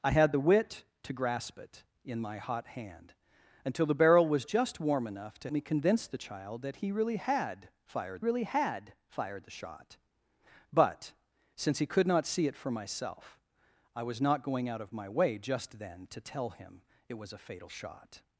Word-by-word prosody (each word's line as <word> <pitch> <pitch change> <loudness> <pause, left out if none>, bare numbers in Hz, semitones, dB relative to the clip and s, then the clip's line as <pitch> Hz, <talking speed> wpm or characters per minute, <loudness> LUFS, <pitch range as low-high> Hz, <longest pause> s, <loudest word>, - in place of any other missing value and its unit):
I 135 - +3
had 155 +1 +7
the 145 - +3
wit 195 +10 +4 0.2
to 135 - -7
grasp 125 -2 -3
it - - -18 0.2
in 115 -2 -5
my 105 -1 -7
hot 115 +4 -5
hand 90 -8 -14 0.5
until 135 +5 +1
the 150 -1 +2
barrel 165 +2 +9
was 145 -6 +1
just 240 0 0
warm 145 -6 +1
enough 105 +1 -11
to - - -8
me 150 -1 0
convince 170 +11 +2
the 130 - -7
child 105 +3 -11
that 140 0 -6
he 200 - -3
really 220 +2 0
had 270 +7 -2
fired - - -7
really 235 +1 0
had 285 +7 -2
fired - - -7
the - - -20
shot; - - -13 0.8
but, - - +4 0.4
since 150 -4 0
he 150 - +1
could 190 +4 +3
not 170 -4 +4
see 165 -5 +1
it 140 - -5
for 135 - -6
myself, 105 -4 -7 0.6
I 120 - -6
was 120 0 -5
not 140 -1 +3
going 130 -3 -2
out 115 -2 -5
of 105 - -12
my 105 -3 -9
way 105 +1 +2
just 125 +1 -5
then 95 -3 -13
to - - -12
tell - - -6
him - - -19 0.3
it 120 - -9
was 105 -4 -11
a - - -13
fatal - - -14
shot. - - -13
135 Hz, 195 wpm, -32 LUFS, 115-165 Hz, 0.8 s, barrel